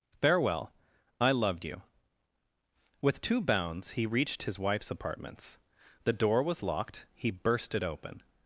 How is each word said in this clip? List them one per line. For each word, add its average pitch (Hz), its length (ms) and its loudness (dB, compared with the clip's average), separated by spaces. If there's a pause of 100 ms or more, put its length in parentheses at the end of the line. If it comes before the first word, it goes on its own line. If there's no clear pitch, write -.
(180)
Farewell. 139 540 2 (460)
I 131 140 6
loved 101 320 0
you." - 180 -8 (1160)
With 139 200 2
two 240 200 2
bounds 92 520 0
he 113 140 0
reached 120 360 -2
his 101 140 -4
wife's 101 340 -2
apartments. - 680 -8 (460)
The 117 80 2
door 110 280 4
was 160 220 -2
locked; 87 420 -4 (100)
he 117 160 -2
burst 117 420 0
it 101 100 -2
open. 82 380 -8 (240)